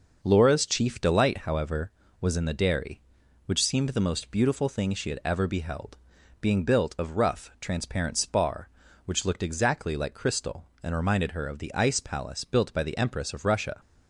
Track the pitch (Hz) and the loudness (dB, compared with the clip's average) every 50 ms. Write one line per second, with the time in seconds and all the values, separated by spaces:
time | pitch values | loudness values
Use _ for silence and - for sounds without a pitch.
0 | _ _ _ _ _ 90 98 98 117 135 143 151 - - - - 113 123 - - | _ _ _ _ _ 6 8 8 8 8 6 4 2 -2 0 0 0 0 0 0
1 | - 85 82 98 127 139 - - - - 78 78 78 78 80 76 82 - _ _ | 2 4 4 6 4 4 2 -2 -4 -2 0 0 0 -2 -2 -4 -4 -6 _ _
2 | _ _ _ _ - 92 82 87 82 80 73 - 95 92 82 67 - - - - | _ _ _ _ -2 0 0 2 0 -2 0 2 2 2 2 0 -2 -6 -14 -16
3 | _ _ _ _ _ _ _ _ _ - 95 - - - - 131 139 135 131 110 | _ _ _ _ _ _ _ _ _ -4 -2 0 0 0 0 0 0 0 0 0
4 | 95 90 82 - - - - 104 120 131 135 - 143 131 - - 98 95 98 - | 2 2 0 -2 -6 -4 0 2 2 2 2 0 -2 -2 0 -2 -2 -2 -2 -4
5 | - 82 73 - - - 87 87 95 87 98 90 80 82 71 65 - - - - | -4 -6 -6 -4 -2 -2 0 0 0 0 0 -4 -4 -6 -8 -10 -10 -14 -18 -20
6 | _ - _ _ - _ - _ - 107 104 98 82 92 131 120 85 78 - - | _ -20 _ _ -20 _ -14 _ 0 2 2 2 2 4 4 4 2 0 -2 -6
7 | 85 80 80 92 117 90 - - - - - _ - - 92 87 - - - 95 | -6 -4 0 0 0 0 0 -4 -12 -20 -18 _ -6 -4 -4 -4 -4 -4 -2 -2
8 | 85 80 - - - - - 104 87 69 - - - - _ - - - - _ | -2 -2 -2 -4 -6 0 2 2 2 2 -2 -6 -14 -18 _ -20 -20 -20 -20 _
9 | _ - 90 - - 95 87 - 95 85 80 80 117 120 151 - - - 78 71 | _ -6 -4 -2 -2 -2 -2 -2 -4 -6 -2 0 0 0 0 -2 -4 -4 -4 -2
10 | 71 - - - - 131 - - - - - 90 - _ _ _ - 85 85 82 | -4 -6 -6 -4 -4 -2 -2 -2 -6 -8 -10 -10 -16 _ _ _ -6 -4 -2 0
11 | 82 95 104 98 85 73 85 87 73 67 71 73 82 - - - 110 135 131 - | 0 0 2 0 0 -2 -4 -6 -6 -6 -8 -8 -10 -6 -2 0 0 0 0 -2
12 | - - - 71 65 - - - - _ - 123 104 - _ 82 78 78 - - | -6 -6 -8 -8 -8 -8 -10 -12 -8 _ 2 0 0 2 _ -2 -2 -2 -2 -2
13 | 120 117 - 78 71 - - 73 - 101 110 104 - - - - _ _ _ - | -2 -2 -2 -4 -6 -6 -8 -2 0 0 0 0 -2 -8 -10 -10 _ _ _ -20
14 | _ | _